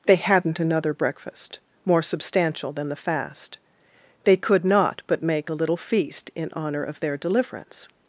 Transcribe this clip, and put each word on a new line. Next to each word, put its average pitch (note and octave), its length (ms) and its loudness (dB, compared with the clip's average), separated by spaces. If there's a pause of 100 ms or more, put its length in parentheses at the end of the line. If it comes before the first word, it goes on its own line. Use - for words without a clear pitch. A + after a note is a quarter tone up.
They G3 80 10
hadn't F3+ 440 2
another D#3+ 340 0
breakfast, - 640 -6 (260)
more F3 160 4
substantial D#3+ 720 -2
than D3 180 -6
the C#3+ 60 -6
fast. - 640 -6 (640)
They F#3+ 120 8
could F#3 300 0
not F#3+ 400 2
but - 160 0
make D#3+ 300 -2
a D#3+ 40 -4
little D#3+ 240 0
feast - 560 -4
in D#3+ 200 -6
honor D3 300 -4
of - 180 -8
their C#3+ 160 -4
deliverance. - 720 -4 (180)